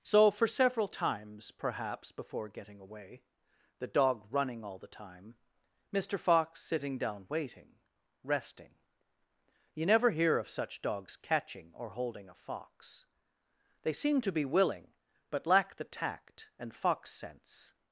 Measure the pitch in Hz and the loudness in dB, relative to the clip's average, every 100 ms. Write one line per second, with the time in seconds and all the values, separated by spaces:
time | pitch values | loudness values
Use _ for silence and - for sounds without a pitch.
0 | - 208 214 - 226 - 254 247 208 - | 6 8 8 6 2 4 4 2 -4 0
1 | 165 107 107 104 - - 135 110 110 110 | -2 -2 -8 -12 -12 -4 -4 -2 -4 -6
2 | - - 123 123 107 113 101 101 95 107 | -8 -10 -6 -6 -6 -10 -12 -16 -14 -14
3 | 95 120 _ _ _ _ _ _ 127 147 | -14 -18 _ _ _ _ _ _ 0 4
4 | 135 120 101 139 131 117 107 95 - - | 4 2 -2 0 0 -4 -10 -10 -12 -14
5 | 98 90 104 - _ _ _ _ _ 196 | -14 -14 -18 -20 _ _ _ _ _ -4
6 | - 165 - 165 156 - - 165 139 131 | -2 0 4 4 4 -6 -2 -2 -2 -2
7 | 120 104 92 156 139 101 - _ _ _ | -4 -4 -6 -4 -4 -10 -20 _ _ _
8 | _ _ 131 143 - - 82 _ _ _ | _ _ -2 -2 -2 -10 -16 _ _ _
9 | _ _ _ _ _ _ _ - 165 220 | _ _ _ _ _ _ _ -4 2 4
10 | 233 160 165 131 - - 117 - 127 101 | 4 4 2 2 0 -6 -6 -4 -4 -4
11 | 95 - - 156 - 95 82 82 117 104 | -4 -8 0 -2 -2 -14 -14 -10 -8 -4
12 | 123 104 95 - - 107 - _ - - | -4 -6 -16 -16 -10 -8 -10 _ -8 -8
13 | - _ _ _ _ _ _ _ 160 147 | -12 _ _ _ _ _ _ _ 0 2
14 | 294 285 208 156 139 165 180 92 87 _ | 4 2 2 0 2 4 4 0 -12 _
15 | _ _ _ 143 165 190 190 - 143 - | _ _ _ -4 4 4 2 -10 -8 -4
16 | 156 90 _ - - _ 117 - 185 156 | -4 -6 _ -16 -16 _ -12 -2 0 0
17 | - - 87 73 - - - _ _ | -2 -4 -6 -12 -8 -6 -8 _ _